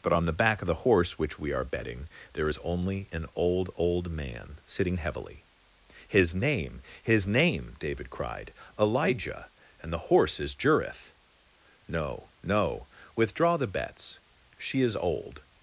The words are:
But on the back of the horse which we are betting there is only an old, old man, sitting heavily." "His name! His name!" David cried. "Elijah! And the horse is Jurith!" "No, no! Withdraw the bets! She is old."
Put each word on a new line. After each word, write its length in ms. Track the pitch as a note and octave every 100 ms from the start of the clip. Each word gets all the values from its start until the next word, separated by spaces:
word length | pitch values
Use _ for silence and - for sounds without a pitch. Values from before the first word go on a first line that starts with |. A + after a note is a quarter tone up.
But 120 | -
on 120 | E2+
the 80 | E2+
back 280 | D#2+ A2+ G#2+
of 60 | F2
the 160 | E2
horse 360 | B2+ G2+ E2+ -
which 180 | D#2 -
we 160 | D2+
are 120 | C2
betting 440 | C2 - A#1 A#1+ D#2 - -
there 160 | - D#2
is 120 | D2+
only 500 | E2 F2 F#2 G2 G2
an 160 | E2 E2
old, 340 | - F2 F2+ F#2
old 360 | - F2 F2 F2
man, 500 | D#2+ C2+ A1+ G1+ D2
sitting 320 | - - F2+ F2+
heavily." 480 | D2+ B1+ G1+ - _ _ _ _ _ - -
"His 260 | G#2 E2+
name! 460 | F2 C3+ B2+ C2 B1 - -
His 240 | - A2 F#2
name!" 480 | A2+ E3+ F2+ A1+ -
David 300 | D2+ C2+ -
cried. 440 | - B1+ G1+ G#1+ - - -
"Elijah! 720 | G#2+ B2 F3 A3+ - - - _ - _
And 120 | D#2+
the 140 | E2 -
horse 300 | F3+ F#2+ -
is 160 | C#2+
Jurith!" 580 | - C#3 C#3 A1+ - - _ _ _ _ _ _ _ -
"No, 440 | E2 D2 G1+ - _
no! 440 | - G#2 E2 G#1+ - - -
Withdraw 420 | - A2+ - E3+ E3+
the 100 | A#2+
bets! 520 | F2 A#1 - - - _ _ _ _
She 240 | - C3
is 140 | B2
old." 480 | G2+ F2 C2 - - - _